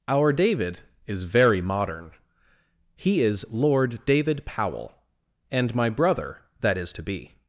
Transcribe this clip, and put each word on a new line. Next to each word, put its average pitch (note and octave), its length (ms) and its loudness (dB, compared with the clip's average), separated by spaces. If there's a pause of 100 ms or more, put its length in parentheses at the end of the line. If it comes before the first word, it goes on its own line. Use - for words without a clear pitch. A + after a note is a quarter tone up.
"Our C#3+ 260 4
David C#3+ 480 0 (240)
is F#2+ 180 -6
very G#2+ 380 4
modern. F2+ 500 -4 (840)
He F#3 260 0
is G#2 300 0
Lord B2+ 540 0
David D3 400 0
Powell, C#2+ 480 -6 (560)
and B2 240 -2
my A#2 160 2
brother A2+ 520 -2 (200)
that G2 160 0
is F2+ 160 -6
to - 100 -12
be. D#2+ 320 -8 (140)